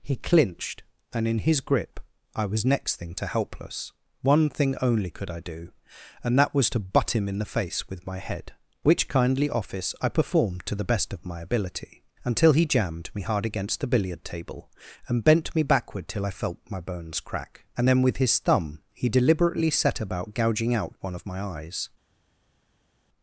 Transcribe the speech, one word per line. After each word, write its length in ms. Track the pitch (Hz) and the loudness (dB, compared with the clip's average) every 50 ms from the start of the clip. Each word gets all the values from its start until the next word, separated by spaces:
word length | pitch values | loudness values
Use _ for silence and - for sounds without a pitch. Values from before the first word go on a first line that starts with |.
He 140 | - - 135 | -2 -4 -4
clinched, 680 | - - - 175 170 131 95 85 - - - - - - _ _ _ _ _ - | -4 0 4 4 4 4 4 -2 -8 -10 -10 -10 -14 -18 _ _ _ _ _ -4
and 140 | 117 113 | -2 0
in 120 | 113 113 110 | 0 0 0
his 220 | - 156 160 135 | 2 2 0 0
grip 380 | - - 143 113 82 _ _ - - _ _ _ _ _ _ | 0 0 0 0 0 _ _ -10 -10 _ _ _ _ _ _
I 100 | 110 107 | -4 -2
was 200 | 95 104 110 104 | 0 0 0 2
next 300 | 127 139 - - - - | 2 2 2 0 -6 -8
thing 180 | - 90 82 85 | -6 -8 -10 -6
to 120 | - - | -6 -6
helpless. 640 | - - 117 104 - - - - - - - - - _ _ _ _ _ _ | -2 0 -2 -2 -2 -6 -12 -12 -10 -10 -12 -12 -12 _ _ _ _ _ _
One 280 | - 131 143 160 156 147 | 2 4 4 4 4 2
thing 260 | - - 147 135 135 - | 2 0 0 0 0 0
only 280 | 131 123 120 110 98 87 | 0 2 2 2 0 -2
could 200 | - - 101 90 | -4 -6 -8 -6
I 100 | 85 85 | -6 -8
do, 320 | 82 85 80 82 85 - _ _ _ _ - - - - - - - | -8 -8 -10 -10 -12 -14 _ _ _ _ -20 -20 -20 -20 -18 -6 -2
and 140 | 123 123 | 2 4
that 160 | 135 143 - - | 4 2 4 2
was 160 | 143 123 - | 0 0 2
to 80 | - 113 | 0 -2
butt 360 | 98 95 - 139 - - - | -4 2 0 0 2 2 0
him 140 | 113 101 98 | -2 0 0
in 100 | 98 101 | -2 -4
the 60 | 107 | -4
face 420 | - - 123 98 85 - - - | -2 -2 -4 -4 -4 -6 -8 -8
with 200 | - 98 87 - | -8 -12 -10 -8
my 100 | 90 92 | -8 -8
head, 360 | 92 - - 87 82 - - - _ _ _ _ _ _ | -8 -6 -6 -6 -6 -8 -14 -18 _ _ _ _ _ _
which 240 | 143 170 - - | 4 4 4 2
kindly 420 | - - 135 123 127 131 131 143 143 | 2 2 2 4 4 2 2 0 0
office 440 | - 117 104 - - 95 - - - - | 0 -2 -4 -4 -8 -6 -6 -6 -6 -2
I 80 | - 123 | -4 0
performed 560 | - - 147 - - 165 123 95 90 90 - | 2 2 0 4 2 2 2 2 -2 -6 -6
to 100 | - - | -6 -4
the 100 | 98 101 | -2 0
best 280 | - 117 107 - - - | 0 0 0 0 -4 -6
of 120 | 85 - | -8 -6
my 160 | 90 87 85 | -8 -8 -8
ability, 600 | 82 92 120 113 95 87 _ - - - - - _ _ _ _ - | -4 -2 0 0 0 -2 _ -10 -12 -12 -18 -20 _ _ _ _ -4
until 300 | 127 113 - 165 160 131 | -2 2 6 6 6 6
he 120 | 151 170 | 6 2
jammed 480 | 147 - 127 98 85 80 82 82 - - | 2 2 0 2 0 -4 -6 -8 -8 -8
me 80 | 101 | -6
hard 240 | 98 - 110 101 98 | -4 -2 -2 -2 -2
against 360 | 113 - 98 98 - - - | -2 -4 -4 -4 -4 -4 -4
the 60 | - | -2
billiard 360 | 123 127 110 95 92 87 82 _ | 0 2 2 2 0 -6 -8 _
table 460 | - - 85 82 - 78 - - _ _ - - - - - - | -8 -8 -8 -8 -8 -12 -12 -14 _ _ -20 -20 -20 -20 -18 -4
and 160 | - 123 120 110 | -2 -2 4 6
bent 320 | 151 156 165 160 - - | 6 6 6 2 -2 -2
me 80 | 160 151 | -2 2
backward 460 | 135 143 127 - - - 101 82 | 4 2 2 2 -4 -10 -8 -8
till 180 | - - 104 98 | -6 -4 -4 -4
I 60 | 101 | -4
felt 260 | 95 - - 95 87 _ _ - | -4 -2 -4 -4 -4 _ _ -8
my 100 | 107 95 | -8 -6
bones 400 | 87 - 90 87 82 80 80 - | -6 -6 -6 -6 -8 -8 -8 -8
crack. 460 | - - - 78 73 _ _ - _ _ _ | -8 -6 -8 -8 -8 _ _ -20 _ _ _
And 120 | - 123 | 2 4
then 140 | 127 131 127 | 4 4 6
with 160 | 127 131 - | 4 2 2
his 220 | - 131 117 - - | 2 0 0 0 0
thumb 420 | _ - 156 107 82 73 76 - _ _ _ | _ 2 2 2 2 -4 -8 -12 _ _ _
he 160 | - 127 120 | -4 -2 2
deliberately 600 | 107 127 123 139 160 147 170 170 - - 165 160 | 4 4 6 4 4 4 2 0 2 0 -2 0
set 300 | - - - 143 - - | 0 0 0 0 0 0
about 340 | 110 95 98 90 92 101 - | -4 -4 -4 -4 -4 -4 -2
gouging 380 | - 113 117 110 107 113 120 120 | 0 2 2 2 0 0 0 0
out 220 | 110 90 - - _ | 0 -2 -4 -8 _
one 160 | - 95 90 | -8 -6 -6
of 120 | 87 - | -6 -8
my 160 | 95 90 95 | -6 -6 -4
eyes. 480 | 101 101 90 78 78 80 85 - - - _ _ _ _ _ _ _ _ _ _ _ _ _ _ _ _ _ _ _ _ _ _ _ _ _ _ | -6 -6 -6 -8 -8 -8 -8 -10 -10 -10 _ _ _ _ _ _ _ _ _ _ _ _ _ _ _ _ _ _ _ _ _ _ _ _ _ _